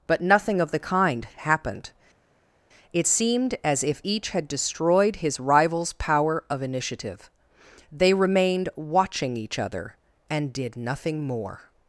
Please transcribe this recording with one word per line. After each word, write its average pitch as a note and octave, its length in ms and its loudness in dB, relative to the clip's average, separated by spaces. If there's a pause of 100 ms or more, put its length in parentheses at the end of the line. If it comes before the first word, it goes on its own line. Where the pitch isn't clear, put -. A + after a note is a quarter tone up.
But E3 140 2
nothing G3 380 4
of E3 120 0
the D#3+ 80 0
kind F3 460 0
happened; - 640 -4 (1000)
it E3+ 160 0
seemed A#3+ 580 0
as D3 200 2
if C#3+ 200 -2
each G#3 260 -4
had E3 180 -2
destroyed F3 720 2
his D3 240 -4
rival's D#3+ 540 2
power D#3 540 0
of C3+ 140 -4
initiative. B2+ 680 -8 (640)
They F#3 240 4
remained F#3 600 2
watching D#3 600 0
each A2 220 -6
other G2+ 380 -6 (340)
and D3 220 -2
did B2 240 -6
nothing C#3 480 -4
more. A2+ 480 -6 (160)